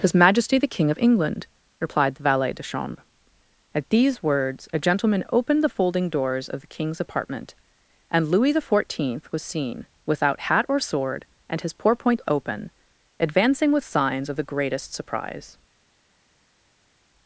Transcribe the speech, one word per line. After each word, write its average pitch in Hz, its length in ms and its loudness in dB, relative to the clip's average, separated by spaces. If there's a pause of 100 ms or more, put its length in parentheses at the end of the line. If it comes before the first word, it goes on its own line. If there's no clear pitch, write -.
"His 185 140 2
Majesty 202 420 6
the 269 160 0
King 151 160 2
of 151 80 0
England!" 220 480 2 (340)
replied 135 360 0
the 139 80 -18
valet 135 300 2
de - 100 -12
chambre. - 400 -8 (720)
At 151 160 -2
these 247 320 2
words 139 500 -2
a 156 60 -2
gentleman 190 520 2
opened 294 320 2
the 311 60 2
folding 180 400 0
doors 131 400 -2
of 143 120 -6
the - 60 -20
king's 156 320 -6
apartment, - 540 -6 (560)
and 165 200 0
Louis 233 240 2
the 311 80 0
Fourteenth. 139 720 -2
was 160 100 -6
seen, - 440 -6 (180)
without 147 420 0
hat 180 220 2
or 277 100 0
sword, 135 460 -4 (240)
and 165 100 -4
his 165 140 -6
pourpoint 233 560 0
open, 107 420 -4 (480)
advancing 240 540 2
with 294 100 0
signs 135 460 -2
of 139 80 -4
the 147 140 -6
greatest 139 420 -4
surprise. - 640 -10 (1700)